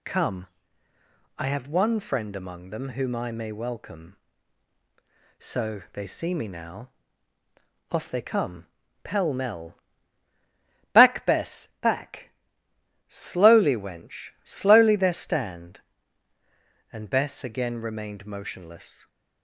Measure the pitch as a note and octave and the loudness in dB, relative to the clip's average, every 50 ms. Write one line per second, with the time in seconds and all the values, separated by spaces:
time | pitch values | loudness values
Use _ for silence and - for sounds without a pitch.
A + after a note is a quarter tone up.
0 | _ - - F#3 E3+ A#2+ F#2+ F2+ F#2 _ _ _ _ _ _ _ _ _ _ _ | _ -4 -2 0 0 0 -2 -6 -10 _ _ _ _ _ _ _ _ _ _ _
1 | _ _ _ _ _ _ _ - D3 C#3 C#3 C#3+ B2+ C#3 D3 F3+ G3+ A#3 A#3 G#3+ | _ _ _ _ _ _ _ -6 -4 -4 -4 -4 -6 -2 0 2 2 2 0 -2
2 | - - C#3+ A#2+ G#2+ G#2 G2 G2 F#2 F#2 F2+ F2 F2+ F#2 G2+ A2+ C3+ C3+ A2+ C3+ | -2 -2 -2 -2 -2 -4 -6 -6 -8 -8 -10 -10 -10 -10 -8 -8 -8 -6 -4 -4
3 | C3+ B2 B2 A#2 A#2+ A#2+ A2+ A2 A2+ A2 G#2+ G#2+ A#2 B2 A#2+ A2 - - E2+ D#2+ | -2 -2 -2 -4 -4 -4 -4 -6 -6 -6 -6 -6 -6 -6 -6 -8 -10 -14 -14 -14
4 | D#2+ F2 - _ _ _ _ _ _ _ _ _ _ _ _ _ _ _ _ _ | -14 -18 -20 _ _ _ _ _ _ _ _ _ _ _ _ _ _ _ _ _
5 | _ _ _ _ _ _ _ _ - - - C3 A2+ A2 A2 G2+ - - - G#2 | _ _ _ _ _ _ _ _ -14 -6 -4 -4 -2 -2 -4 -8 -12 -12 -10 -10
6 | G2+ F#2+ - - E3 E3+ F3+ D#3+ A#2 G2+ F2+ E2+ E2 E2+ E2+ G2+ B2 - _ _ | -8 -8 -6 -4 -4 -2 -2 -2 -4 -4 -6 -10 -10 -10 -10 -12 -14 -14 _ _
7 | _ _ _ _ _ _ _ _ _ _ _ _ _ _ _ _ _ _ - D#3+ | _ _ _ _ _ _ _ _ _ _ _ _ _ _ _ _ _ _ -4 -4
8 | - - - B2 - - - G#3 D3+ F#2+ F2+ E2 E2+ _ _ _ _ _ _ _ | -4 -2 -6 -6 -6 -2 -2 -2 -2 -2 -6 -12 -16 _ _ _ _ _ _ _
9 | _ - F#3 G#3 F#3 D#3+ C3 B2+ C3 A#2+ F#2+ E2 E2 F2 - _ _ _ _ _ | _ -4 -2 0 0 0 0 -2 -2 -4 -4 -6 -10 -12 -16 _ _ _ _ _
10 | _ _ _ _ _ _ _ _ _ _ _ _ _ _ _ _ _ _ _ G#3+ | _ _ _ _ _ _ _ _ _ _ _ _ _ _ _ _ _ _ _ 10
11 | B3+ B3 - - - - D#3 A#2+ F#2+ - - - - _ _ _ - A#3 F3+ - | 10 10 8 0 2 2 2 2 0 -4 -10 -14 -16 _ _ _ 0 0 0 0
12 | - _ - - - _ _ _ _ _ _ _ _ _ _ _ _ _ _ _ | -6 _ -18 -20 -20 _ _ _ _ _ _ _ _ _ _ _ _ _ _ _
13 | _ _ - - - - - F3 F#3+ A3 A#3 A3+ F#3+ D3+ B2+ G#2+ G2 G2 F2 E2 | _ _ -14 -12 -12 -6 2 8 8 10 10 10 6 4 2 2 -2 -6 -8 -10
14 | F2+ - - - - - _ _ _ - - - - G3 G#3+ A3+ A3+ A3 G#3+ F#3 | -12 -14 -16 -16 -16 -16 _ _ _ -14 -12 0 6 8 8 10 10 6 4 4
15 | F#3+ F#3 E3+ - - - F3+ C#3+ A#2 F#2+ F2 F2 F2 F2 F#2+ - _ _ _ _ | 2 0 0 -2 -4 -2 -2 -2 -2 -4 -8 -10 -12 -14 -18 -20 _ _ _ _
16 | _ _ _ _ _ _ _ _ _ _ _ _ _ _ _ _ _ _ - A2 | _ _ _ _ _ _ _ _ _ _ _ _ _ _ _ _ _ _ -10 -10
17 | G#2+ F#2+ - C3 C#3+ C#3+ - - - B2 G#2+ B2 B2 A#2+ A#2+ A#2 A2+ A2+ A2 A2 | -6 0 0 0 0 0 -6 -8 -8 -6 -4 -2 -2 -2 -4 -4 -6 -6 -4 -4
18 | G#2+ G#2 G#2 F#2+ G2+ G#2 G2+ G2+ G2 - - F#2+ F2+ E2 E2 E2 - - - - | -6 -6 -8 -10 -8 -8 -8 -6 -6 -8 -10 -10 -12 -14 -14 -14 -16 -18 -18 -20
19 | - _ _ _ _ _ _ _ | -20 _ _ _ _ _ _ _